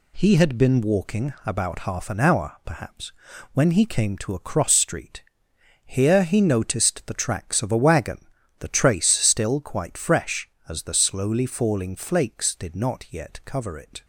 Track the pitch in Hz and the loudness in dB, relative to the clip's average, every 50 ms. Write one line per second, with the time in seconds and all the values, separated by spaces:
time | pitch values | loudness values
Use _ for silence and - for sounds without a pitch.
0 | _ _ - - - 202 208 151 175 156 123 113 131 127 131 127 110 107 107 95 | _ _ -4 0 4 4 6 6 4 2 4 2 4 4 4 2 2 2 0 0
1 | - - - 104 123 147 - - - 113 92 98 95 90 85 - - 104 92 90 | 0 -4 -6 -6 -6 -6 -8 -8 -8 -6 -4 -4 -4 -4 -6 -6 -6 -6 -6 -6
2 | - - 107 101 127 170 165 104 76 - - _ _ - 85 - - - _ - | -8 -8 -2 2 4 4 4 2 0 -6 -12 _ _ -12 -10 -10 -12 -16 _ -16
3 | - - - _ _ - - - - _ - 131 147 175 165 196 226 - - - | -18 -18 -18 _ _ -20 -20 -20 -20 _ 0 2 2 4 4 4 2 4 2 0
4 | 110 101 98 90 - - 95 90 _ - - 156 135 - - - - - - 78 | 0 0 -4 -6 -6 -8 -8 -8 _ -2 0 0 2 2 2 2 2 -2 -6 -12
5 | - _ - - _ _ _ _ _ _ _ _ _ _ _ _ _ - - 127 | -12 _ -20 -20 _ _ _ _ _ _ _ _ _ _ _ _ _ -6 0 2
6 | 131 151 180 196 185 156 190 214 202 170 127 113 113 - - 117 - - - - | 4 6 6 4 4 4 2 4 4 4 2 2 0 -2 0 0 0 0 0 -4
7 | _ - - - - - 107 85 - _ - - - 95 110 117 127 156 165 143 | _ -10 -8 -6 -4 -4 -4 -4 -6 _ -4 -4 -2 0 0 4 4 4 4 4
8 | 110 - 82 - _ - _ _ _ _ _ _ - - - - - 139 107 82 | 2 -2 -10 -10 _ -20 _ _ _ _ _ _ -12 -4 -2 2 4 4 4 4
9 | - - - - - - - - 110 107 135 147 - - - 101 87 - - - | 2 2 2 2 2 2 2 2 2 0 0 -2 -4 -6 -8 -6 -8 -8 -12 -10
10 | - - 165 135 - - - - - _ _ _ _ - 82 78 - - 82 - | 0 2 2 2 2 -4 -8 -8 -10 _ _ _ _ -10 -10 -10 -8 -4 0 0
11 | - - - 95 98 104 110 120 127 127 - - 123 110 107 98 92 92 92 - | 0 0 -2 -4 -2 -2 0 0 -2 -4 -2 -2 -2 0 0 -2 -4 -6 -8 -10
12 | - - 175 180 143 - _ - - - - _ 98 85 85 95 113 131 - - | -8 -4 -2 -2 -2 -2 _ -4 -4 -4 -4 _ -10 -10 -6 -4 -4 -4 -4 -8
13 | - _ - 80 76 - - - - - - 135 117 101 80 73 - _ - - | -12 _ -12 -12 -12 -12 -16 -20 -16 -8 -8 -6 -6 -6 -10 -12 -16 _ -20 -20
14 | _ | _